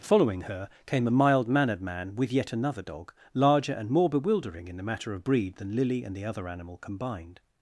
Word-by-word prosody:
Following 170 - +4
her 95 +2 -9 0.2
came 130 -4 +1
a - - 0
mild 135 -1 +5
mannered 125 -7 +2
man 90 +1 -7
with 130 +1 -1
yet 135 -1 0
another 120 -1 -3
dog, 95 - -13 0.2
larger 140 +1 +4
and 110 -2 -8
more 175 +5 +5
bewildering 145 - -1
in 90 0 -12
the - - -10
matter 110 +1 -5
of 95 -3 -10
breed 110 -9 +1
than 100 0 -8
Lily 125 -1 0
and 95 -2 -9
the 100 - -9
other 110 -4 -7
animal 90 0 -12
combined. 100 -5 -9
115 Hz, 215 wpm, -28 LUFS, 95-135 Hz, 0.2 s, mild